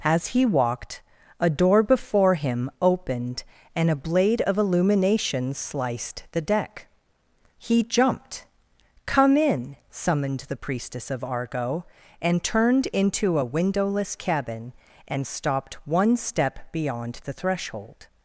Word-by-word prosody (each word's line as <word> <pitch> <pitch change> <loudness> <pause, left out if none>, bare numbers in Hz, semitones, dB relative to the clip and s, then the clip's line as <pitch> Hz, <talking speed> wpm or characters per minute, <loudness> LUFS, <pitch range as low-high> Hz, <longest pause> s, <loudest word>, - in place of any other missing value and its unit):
As 160 +2 +2
he 255 +1 +3
walked, 125 - 0 0.4
a 170 - +3
door 185 +7 +5
before 205 -6 +4
him 130 -5 -3
opened 130 -10 0 0.3
and 165 -1 +2
a 160 - +2
blade 185 - +2
of 195 0 0
illumination 190 - +2
sliced 125 -5 -5
the 165 - -1
deck. 210 +7 -2 0.7
He 230 -1 +2
jumped. 240 +4 0 0.6
"Come 275 +1 +5
in," 140 - +1
summoned 140 -6 -2
the 140 - -4
Priestess 125 -1 -7
of 130 -1 -5
Argo, 125 +5 -4 0.4
and 170 +1 +1
turned 240 +4 +3
into 195 -4 +1
a 140 - +2
windowless 195 +7 -1
cabin 125 -8 -4 0.3
and 135 -2 -4
stopped 135 +2 -3
one 195 +10 +3
step 155 - -2
beyond 120 -7 -5
the 140 - -7
threshold. 185 - -6
165 Hz, 125 wpm, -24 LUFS, 130-200 Hz, 0.7 s, door